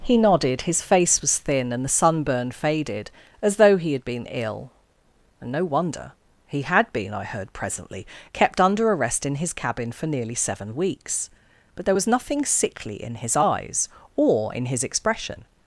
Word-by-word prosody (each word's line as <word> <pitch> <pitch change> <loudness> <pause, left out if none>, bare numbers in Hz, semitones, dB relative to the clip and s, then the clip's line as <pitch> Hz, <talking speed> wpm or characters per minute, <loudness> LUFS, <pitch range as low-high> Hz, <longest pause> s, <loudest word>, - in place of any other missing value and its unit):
He 245 -3 +4
nodded. 165 - +4
His 170 -1 +1
face 180 -6 +5
was 145 - +4
thin 130 -4 -2
and 120 +2 -4
the 135 - -4
sunburn 145 -7 +2
faded, 150 -9 -3 0.3
as 205 -1 +1
though 205 -3 +8
he 165 -4 -3
had 130 -2 -5
been 120 -1 -6
ill. 110 -4 -7 0.7
And 120 - -10
no 160 +7 -1
wonder. 165 -5 -3 0.3
He 140 -1 -5
had 220 +9 +3
been, - - -5
I - - -7
heard - - -10
presently, - - -8 0.3
kept - - +2
under 205 +5 +4
arrest 145 - 0
in 140 0 -2
his 170 +3 -3
cabin 120 -2 -5
for 160 +7 -7
nearly 120 -6 -4
seven 100 -1 -2
weeks. 185 +8 -3 0.5
But - - -11
there 195 - +3
was 195 +2 +1
nothing 275 +4 0
sickly 110 - 0
in 115 +4 -11
his 115 0 -1
eyes - - +1 0.3
or 110 0 +2
in 120 +2 -5
his 130 0 -1
expression. 220 +10 -3
150 Hz, 180 wpm, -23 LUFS, 120-190 Hz, 0.7 s, though